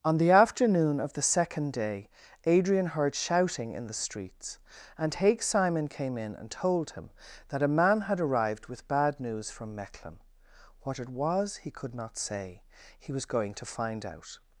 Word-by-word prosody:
On 160 0 +3
the 165 +2 +5
afternoon 190 - +6
of 145 +1 -5
the 145 - -6
second 155 -3 +2
day 105 -4 -5 0.4
Adrian 185 +2 +4
heard 150 -4 0
shouting 170 -10 0
in 120 - -8
the 110 - -11
streets, 100 -3 -7 0.4
and 155 0 -2
Hague 210 +7 +3
Simon 175 -7 +2
came 135 -3 -6
in 110 -2 -7
and 110 - -15
told 180 +2 -1
him - - -15 0.4
that 140 - -4
a 145 - +4
man 180 +9 +4
had 200 -1 -2
arrived 115 -9 0
with 125 -1 -14
bad 145 0 +1
news 110 -4 -6
from 110 -2 -12
Mechlin; 100 -1 -13 0.6
what 135 -1 -6
it 125 -2 -8
was 170 +10 -1
he - - -11
could 135 -3 -11
not 115 -2 -10
say, 95 -3 -6 0.3
he - - -12
was 135 -2 -4
going 105 -4 -2
to - - -11
find 110 -2 -6
out. - - -13
145 Hz, 180 wpm, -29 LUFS, 115-170 Hz, 0.6 s, afternoon